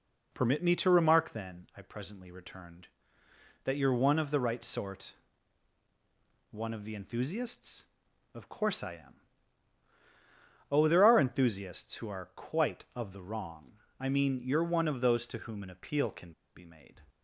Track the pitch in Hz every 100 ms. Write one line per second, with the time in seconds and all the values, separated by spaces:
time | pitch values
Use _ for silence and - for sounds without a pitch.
0 | _ _ _ - 117 143 175 175 190 180
1 | 160 160 160 110 95 87 90 - 95 -
2 | 95 98 92 90 90 95 87 85 - _
3 | _ _ _ - - _ - 143 135 123
4 | 135 156 147 143 123 120 - 127 98 98
5 | - - _ _ _ _ _ _ _ _
6 | _ _ _ _ _ 104 113 110 104 107
7 | 98 117 135 208 240 - - - - _
8 | _ _ _ 120 - - 214 - 92 85
9 | 67 - _ _ _ _ _ _ _ _
10 | _ _ _ _ _ _ _ 147 156 175
11 | 208 233 120 - 127 98 95 90 - -
12 | 110 98 87 - - 156 135 90 - 123
13 | 104 95 90 107 87 80 69 107 _ _
14 | 131 139 139 131 127 147 170 165 160 131
15 | 123 120 - 113 - 107 95 90 - 147
16 | 120 - 87 80 _ - 87 80 69 -
17 | - _